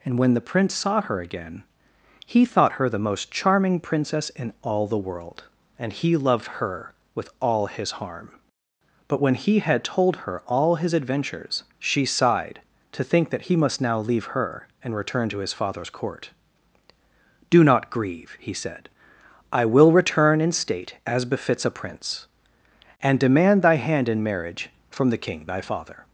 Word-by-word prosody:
And 125 -2 -2
when 125 0 +4
the 120 - 0
Prince 185 0 +1
saw 205 +2 0
her 105 - -5
again, 85 -2 -12 0.6
he 240 +1 +5
thought 245 - +4
her 130 -2 0
the 105 -4 -4
most 105 -2 -4
charming 190 -2 +2
Princess 155 -1 -3
in 120 -8 -10
all 105 -2 -2
the 110 - -2
world, 90 -4 -10 0.3
and 115 -3 -7
he 170 - 0
loved 130 -6 +1
her - - -7 0.2
with - - -7
all 110 -3 +1
his - - -6
harm. - - -12 0.8
But 140 -1 -2
when 135 -2 +4
he 205 - +2
had - - 0
told 185 -3 +1
her 90 -2 -8
all 150 +7 +2
his 170 +1 -3
adventures 140 -3 -3 0.2
she 140 -2 0
sighed - - +1 0.3
to - - -4
think 170 -2 +2
that - - -5
he 180 - 0
must 145 -4 +1
now 115 -3 0
leave 115 0 -2
her - - -5 0.2
and 115 - -6
return 110 +2 -3
to 100 0 -6
his 95 -3 -4
father's - - -6
court. - - -10 1.2
"Do 170 -1 +9
not 125 -6 +5
grieve," 100 -8 -7
he - - -9
said, - - -9 0.6
"I 120 -1 +2
will 145 +8 +8
return 155 -3 +5
in 165 +2 +2
state 90 - -3
as 125 +1 -1
befits - - -2
a - - +1
Prince, - - -8 0.7
and 135 -1 +3
demand 175 +9 +5
thy 165 -1 +7
hand 150 -5 0
in 110 -1 0
marriage 90 -6 -5 0.2
from 130 -2 0
the 115 - -1
King 80 -1 -9
thy - - -6
father." - - -9
130 Hz, 175 wpm, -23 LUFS, 110-165 Hz, 1.2 s, Do